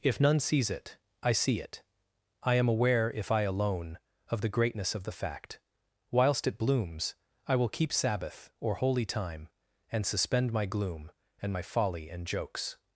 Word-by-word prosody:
if 140 -5 +2
none 145 +2 +6
sees 140 -4 +3
it, - - -8 0.2
I - - +3
see - - +3
it; - - -13 0.6
I 125 -1 +4
am 125 0 +5
aware, 115 0 +4
if 105 -1 -5
I 110 -1 +4
alone, 95 -4 -2 0.3
of 115 -3 -2
the 115 - 0
greatness 110 -2 +1
of 105 - -5
the - - -5
fact. - - -8 0.5
Whilst 130 +2 +4
it 100 - -1
blooms, 110 -10 0 0.3
I 130 - +3
will 125 -2 +2
keep 160 +6 -1
sabbath 105 -3 -1
or - - -1
holy 130 -2 +1
time, 85 -8 -5 0.4
and 110 -4 -1
suspend 125 +4 +2
my 105 -2 0
gloom 90 -6 -4 0.3
and 100 -1 -2
my 90 -2 -3
folly 95 -6 -2
and 85 0 -8
jokes. - - -4
110 Hz, 175 wpm, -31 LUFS, 95-125 Hz, 0.6 s, none